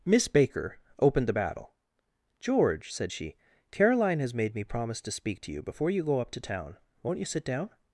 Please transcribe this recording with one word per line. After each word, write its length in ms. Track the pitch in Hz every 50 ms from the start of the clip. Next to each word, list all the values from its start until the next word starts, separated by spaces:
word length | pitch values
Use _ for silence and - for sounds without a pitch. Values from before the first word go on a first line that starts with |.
| _
Miss 220 | 175 208 240 -
Baker 520 | - - 147 135 - - - - - - - _ _ _ -
opened 280 | 143 143 - 143 127
the 60 | 107 101
battle. 400 | 107 98 82 - - - - _ _ _ _ _ _ _ _ _ _ _ _ _ _
"George," 540 | - - 262 254 165 104 80 78 - -
said 220 | - - 98 90
she, 260 | - - 76 78 - _ _ _ _ _ _ _
"Caroline 500 | - - 196 226 254 240 214 190 175 156
has 140 | 135 120 117
made 200 | 117 110 107 110
me 100 | 110 101
promise 360 | - - 117 117 113 113 -
to 100 | - 107
speak 320 | - - _ 110 95 -
to 100 | - -
you 120 | 73 73 -
before 280 | 92 - - 147 170
you 120 | 196 196 160
go 160 | 151 139 127
up 120 | 117 -
to 100 | - 127
town. 360 | - - 101 92 78 73 - _ _ _ _ _ -
Won't 160 | 120 180 -
you 60 | 196
sit 200 | - - 160 -
down?" 240 | - 127 135 180 226 _ _ _ _